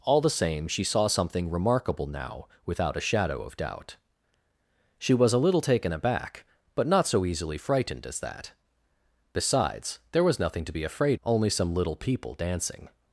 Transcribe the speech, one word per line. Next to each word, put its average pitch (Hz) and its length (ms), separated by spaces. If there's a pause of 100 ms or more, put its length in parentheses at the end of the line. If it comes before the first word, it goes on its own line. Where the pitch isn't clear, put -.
All 143 180
the 147 100
same 80 360
she - 160
saw 107 240
something 90 420
remarkable 87 580
now, 71 400 (180)
without 85 320
a - 40
shadow 78 420
of - 140
doubt. - 400 (1000)
She - 160
was 120 200
a 123 60
little 170 220
taken 113 320
aback, - 520 (300)
but - 120
not 180 200
so 95 180
easily 82 320
frightened 123 500
as 60 120
that. - 340 (800)
Besides, 85 680 (120)
there 170 120
was 175 160
nothing 82 260
to 78 80
be 78 120
afraid 143 400
only 110 260
some 87 240
little 82 240
people - 360
dancing. - 560 (220)